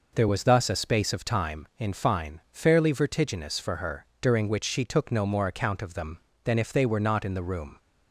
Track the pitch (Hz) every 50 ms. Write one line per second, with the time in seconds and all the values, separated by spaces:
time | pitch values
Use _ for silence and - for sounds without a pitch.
0 | _ _ _ - 117 101 101 95 - 127 123 123 - - 98 - - - 120 110
1 | 101 - - 98 - - 120 101 85 78 78 78 76 _ _ _ 110 101 92 -
2 | - 131 104 87 80 76 76 80 _ _ _ - - 160 160 165 156 160 139 -
3 | 147 135 - - 156 - - 87 76 76 - - - - 90 82 90 82 73 69
4 | - _ _ _ - 127 120 110 107 101 107 101 - - - 139 127 - - 160
5 | - - 120 110 101 98 101 104 101 92 - - 131 110 98 - 107 87 85 87
6 | 80 78 80 - _ _ _ _ _ 120 117 113 110 - - 143 135 120 110 104
7 | 107 110 107 104 - 98 95 95 87 87 95 85 73 71 - - _ _ _ _
8 | _ _